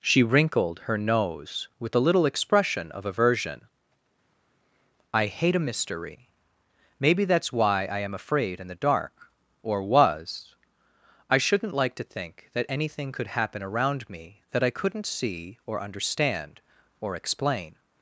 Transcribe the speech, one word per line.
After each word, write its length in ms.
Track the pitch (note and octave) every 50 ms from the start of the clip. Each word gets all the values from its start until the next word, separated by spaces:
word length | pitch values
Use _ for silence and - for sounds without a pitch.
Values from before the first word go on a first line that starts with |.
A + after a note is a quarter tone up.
| -
She 200 | - - C3+ A#2+
wrinkled 560 | A2+ B2 C#3+ D#3 D#3+ - A#2+ F#2 E2+ E2+ -
her 180 | - - A2+
nose 680 | G#2+ G#2 G#2+ A#2 A2+ G#2 F2+ E2 D2+ D2 - - - - - _
with 160 | _ A#2+ A2+ -
a 60 | A#2+
little 260 | B2+ D#3+ F3+ F#3+ D#3+
expression 680 | C#3 - - - - G#3 G3+ G3 - - - E2 D#2
of 140 | - G2+ F#2+
aversion. 640 | G2+ F#2+ - A#2 A#2+ A#2+ G#2+ - D#2+ C#2 A#1+ - _ _ _ _ _ _ _ _ _ _ _ _ _ _ _ _ _ _ _ _ _ _ _ _ _ _ _ _ _ -
"I 140 | A2 G#2+
hate 280 | G#2 - - E3 F3 F3+
a 140 | F3+ D#3+
mystery. 640 | B2+ A2+ - - - F#2+ E2+ E2+ D#2 D#2 _ - _ _ _ _ _ _ _ _ _ _ _ _ _ _ _
Maybe 240 | C3 D3+ F3 F3+ G#3
that's 280 | F3+ F#3 E3 - -
why 340 | C3 A#2 A2 G#2 G2+ F#2+ G2
I 120 | - G2 G2+
am 140 | G2+ G2 G2+
afraid 460 | F#2+ - - D3+ D3 B2 F#2+ F#2 -
in 80 | F#2
the 80 | F2+ F2+
dark 560 | - - C#3+ C3+ F#2 D#2 - _ _ - _ _ _ _ _ _ _ -
or 180 | A2 G#2 G2
was. 720 | G2 G2 A#2 C#3+ C#3 F#2 D#2 D#2 E2 - - - - - _ _ _ _ _ _ _ _ _ _ _ _ _ _ _
I 100 | _ C3
shouldn't 360 | C3 - - G3+ G3+ - G#3 C3
like 220 | C#3 C3 B2+ -
to 80 | - A#2
think 480 | _ - - F2+ E2 - - - _ _
that 140 | A#2+ A#2+ -
anything 420 | C#3 C#3 D#3 D3+ - - C#3+ C3+
could 220 | B2+ - A#2 A2 -
happen 300 | A#2+ A2+ G#2+ - G#2 G2
around 440 | G2 G#2 A2+ B2+ C#3 C#3+ C3+ A2+
me 360 | - F#2+ E2 E2 E2+ G2+ _ _ _
that 100 | - B2
I 80 | B2+ B2
couldn't 380 | - - - F#3+ - G#2+ G2+
see 500 | - - - - A2 F2+ E2+ E2+ F2+ A2+ _ _
or 160 | - A2 -
understand 800 | G2 G2+ F#2+ G2+ - - - - D3+ C#3 G#2 E2 D2+ D2 - - _ _ _ _ _ _ _ _
or 160 | A2 G2+ F2+
explain." 580 | E2 - - - - C#3 C#3+ C3+ G2+ F2 D#2 - _ _ _ _ _